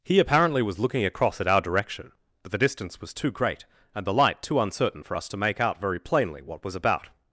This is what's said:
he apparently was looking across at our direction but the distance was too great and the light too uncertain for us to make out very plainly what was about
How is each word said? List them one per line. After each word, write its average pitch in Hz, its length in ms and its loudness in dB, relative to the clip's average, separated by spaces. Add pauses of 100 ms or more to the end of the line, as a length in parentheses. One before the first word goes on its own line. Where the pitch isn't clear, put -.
he 190 160 2
apparently 156 420 4
was 98 180 0
looking 120 260 0
across 104 340 0
at 92 80 0
our 95 140 6
direction 92 500 -4 (320)
but - 80 -12
the 107 60 -4
distance 104 420 -2
was - 140 -14
too - 180 -2
great 104 340 -2 (280)
and 101 120 -8
the 98 80 0
light 120 280 2
too 147 180 0
uncertain 107 440 -2
for 87 140 -6
us 85 140 -6
to - 80 -10
make 104 220 -2
out 110 220 -2
very 92 180 -2
plainly 85 440 -2
what 80 200 -12
was 92 120 -8
about 95 340 0 (240)